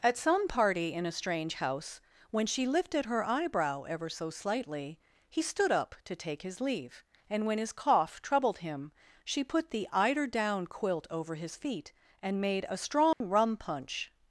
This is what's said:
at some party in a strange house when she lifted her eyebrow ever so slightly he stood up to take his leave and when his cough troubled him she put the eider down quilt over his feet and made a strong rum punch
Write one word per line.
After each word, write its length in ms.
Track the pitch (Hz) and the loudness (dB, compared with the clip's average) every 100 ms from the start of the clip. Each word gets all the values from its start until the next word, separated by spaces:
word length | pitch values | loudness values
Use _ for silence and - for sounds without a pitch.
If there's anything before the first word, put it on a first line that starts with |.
at 140 | 240 240 | 2 2
some 300 | 320 370 403 | 2 4 2
party 480 | 247 208 180 165 | 4 4 4 -2
in 100 | 156 | -2
a 60 | 175 | -2
strange 440 | - 190 165 160 | -2 -2 -2 -2
house 460 | - 143 139 - - _ _ - | -2 -2 -2 -6 -16 _ _ -4
when 160 | 220 214 | 0 0
she 180 | - | 0
lifted 400 | 254 311 349 311 | 2 2 2 -2
her 180 | 220 233 | 0 -2
eyebrow 600 | 202 254 339 185 151 139 | 0 0 0 2 0 -2
ever 260 | 143 160 165 | -6 -6 -6
so 220 | - 160 | -6 -6
slightly 680 | - 202 226 - 147 143 160 _ _ _ | -4 -2 -2 -2 -6 -8 -12 _ _ _
he 140 | - | -4
stood 280 | 311 - 392 | -2 2 4
up 240 | 180 - - | 4 2 -8
to 100 | - | -10
take 260 | 175 170 147 | -8 -6 -6
his 180 | 185 185 | -6 -4
leave 440 | 269 220 120 - _ _ _ | -2 -2 -6 -16 _ _ _
and 160 | 214 | -2
when 140 | 214 214 | 0 0
his 120 | 220 | -2
cough 480 | - 294 220 160 - | -2 4 6 4 -4
troubled 400 | - 277 262 - | 0 4 4 0
him 320 | 165 143 147 _ - _ | -6 -6 -8 _ -20 _
she 200 | - 285 | -4 -4
put 260 | 262 320 320 | 2 0 0
the 180 | 220 190 | -4 0
eider 320 | 190 214 285 | 2 4 2
down 400 | 277 226 214 196 | 0 0 0 0
quilt 400 | 175 - 196 170 - | -4 -2 0 0 -2
over 240 | 165 160 | -6 -4
his 200 | 160 170 | -6 -8
feet 380 | - 294 196 - _ _ _ | -6 -4 -4 -8 _ _ _
and 220 | 196 196 | -4 0
made 240 | 196 196 - | 0 -2 -2
a 140 | 190 | -6
strong 480 | - 294 311 320 190 | 0 4 4 4 2
rum 280 | 202 226 220 | 4 4 0
punch 540 | - 143 127 - - _ _ | -4 -6 -6 -8 -8 _ _